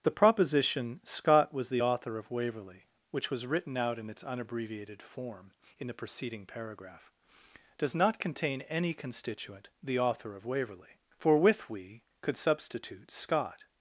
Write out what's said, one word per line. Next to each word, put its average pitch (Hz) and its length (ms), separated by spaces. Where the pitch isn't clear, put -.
The 156 80
proposition 147 920
"Scott - 500
was 131 160
the 123 140
author 120 360
of 107 140
Waverley," 110 560
which - 180
was 120 160
written 131 320
out 120 220
in 107 100
its 107 140
unabbreviated 110 800
form 104 480
in - 100
the 120 60
preceding 113 520
paragraph, 104 680
does 143 160
not 196 240
contain 143 440
any 165 300
constituent 107 760
"the 131 160
author 113 380
of 98 100
Waverley" 117 540
for 156 220
with 208 300
we 101 340
could - 160
substitute - 720
"Scott." - 560